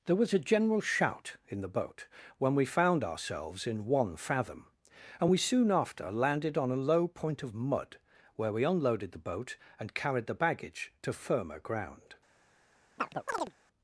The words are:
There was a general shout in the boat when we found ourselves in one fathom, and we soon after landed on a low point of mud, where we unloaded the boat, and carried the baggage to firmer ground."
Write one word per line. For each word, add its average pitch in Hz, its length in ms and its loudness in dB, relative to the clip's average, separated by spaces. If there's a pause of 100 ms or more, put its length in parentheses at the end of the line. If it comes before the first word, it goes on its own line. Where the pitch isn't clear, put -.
There 175 100 4
was 214 180 2
a 196 60 4
general 220 420 2
shout - 560 0 (100)
in 101 140 -6
the 95 60 -6
boat - 400 -6 (320)
when 131 160 4
we 139 100 4
found 175 380 4
ourselves 82 640 -6
in 107 180 -4
one 113 320 2
fathom, - 480 -4 (540)
and 175 120 4
we 185 80 6
soon 247 340 4
after 139 380 0
landed 147 480 0
on 131 140 2
a 131 160 0
low 170 220 4
point 156 340 -6
of 123 100 -10
mud, 117 460 -4 (380)
where 107 160 -2
we 113 100 0
unloaded 127 480 2
the - 80 -16
boat, 101 380 -8 (200)
and 110 160 -10
carried 131 340 -2
the 107 140 -4
baggage - 600 -4
to - 100 -6
firmer 90 480 -4
ground." 95 560 -8 (1700)